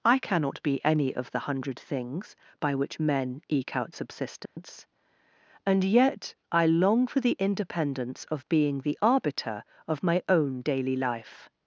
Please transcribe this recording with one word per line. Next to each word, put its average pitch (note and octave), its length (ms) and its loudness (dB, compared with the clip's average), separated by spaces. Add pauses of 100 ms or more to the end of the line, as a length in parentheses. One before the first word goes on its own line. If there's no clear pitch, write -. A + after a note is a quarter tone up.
I B3 140 6
cannot D#3 460 -2
be C#3 200 0
any D3+ 320 2
of - 140 -6
the - 100 -4
hundred C3+ 380 -4
things C3 580 -6 (240)
by C#3+ 140 0
which C#3 260 -2
men C#3 500 0
eke C#3 260 -2
out B2+ 200 -2
subsistence, - 920 -10 (800)
and G3 180 4
yet A#3 500 2 (160)
I E3+ 160 4
long F#3+ 400 4
for B3+ 160 0
the A#3 200 0
independence D#3 920 -4
of C#3+ 180 -4
being C#3+ 340 2
the D3 200 -2
arbiter D3 640 0 (240)
of D#3 160 -2
my F3 240 2
own C#3+ 340 2
daily C3 340 0
life. A#2+ 540 -6 (160)